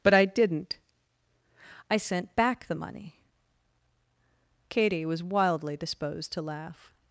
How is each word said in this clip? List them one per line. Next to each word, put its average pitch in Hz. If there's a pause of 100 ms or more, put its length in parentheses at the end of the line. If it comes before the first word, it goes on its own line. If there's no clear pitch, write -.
"But 202
I 196
didn't. 190 (1120)
I 214
sent 180
back 247
the 165
money." 160 (1500)
Katie 196
was 165
wildly 175
disposed 156
to 175
laugh. 156 (200)